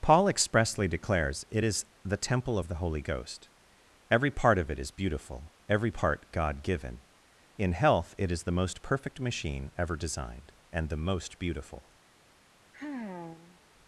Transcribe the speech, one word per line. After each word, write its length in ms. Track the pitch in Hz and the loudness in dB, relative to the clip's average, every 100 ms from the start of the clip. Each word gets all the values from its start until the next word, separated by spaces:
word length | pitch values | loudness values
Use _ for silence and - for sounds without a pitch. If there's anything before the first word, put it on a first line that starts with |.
Paul 260 | - 160 202 | 8 6 6
expressly 600 | 143 - 117 113 - 95 | 2 4 4 4 2 0
declares 580 | 82 - 92 71 73 - | 0 2 2 2 -2 -4
it 140 | 107 | 0
is 220 | 110 92 - _ | 0 0 -6 _
"the 140 | 95 101 | -4 -2
temple 420 | - 123 127 107 | 0 -2 0 -2
of 100 | 82 | -2
the 80 | 82 | -2
Holy 260 | 90 76 | -2 -2
Ghost." 460 | 71 67 - - - _ _ _ - _ _ | -2 -6 -6 -16 -18 _ _ _ -20 _ _
Every 180 | 117 139 | 4 4
part 280 | - 123 98 | 4 4 6
of 120 | 73 | 2
it 80 | 67 | -4
is 140 | 69 | -6
beautiful, 640 | - 95 73 - - 76 _ - | -4 -2 -2 -6 -12 -14 _ 0
every 200 | 104 113 | 2 2
part 400 | - 82 73 - | 0 0 0 -4
God 320 | 92 76 69 | -2 -2 -2
given. 360 | 80 87 64 60 - _ _ _ _ - | -2 -2 -4 -12 -18 _ _ _ _ -2
In 140 | 95 | 0
health 420 | 85 147 101 - - | 4 4 4 0 -4
it 120 | 95 | -2
is 140 | 87 | -2
the 80 | - | 0
most 300 | 87 92 - | 0 0 -4
perfect 400 | - 135 - - | -2 -2 -2 -6
machine 500 | 127 - 80 69 69 - | -6 -4 -6 -6 -8 -6
ever 180 | 85 80 | -4 -4
designed, 560 | 82 76 62 57 - - _ | -4 -6 -10 -12 -20 -20 _
and 200 | 82 76 | -6 -4
the 80 | 76 | -2
most 420 | 82 98 - - | -2 -2 -4 -6
beautiful. 500 | 90 71 67 58 - _ _ _ _ _ _ _ _ - 294 269 214 180 165 165 170 175 _ _ | -6 -6 -10 -18 -18 _ _ _ _ _ _ _ _ -14 -12 -8 -8 -10 -12 -16 -20 -20 _ _